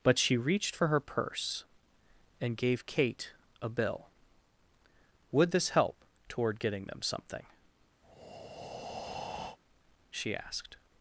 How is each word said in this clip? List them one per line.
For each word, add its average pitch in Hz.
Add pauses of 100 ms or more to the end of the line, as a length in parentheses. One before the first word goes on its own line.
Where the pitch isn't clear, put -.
But 127
she -
reached 147
for 170
her 151
purse - (760)
and 120
gave 123
Kate - (300)
a 120
bill. 110 (1200)
"Would 170
this 175
help 127 (320)
toward 110
getting 101
them -
something?" - (2500)
she -
asked. - (240)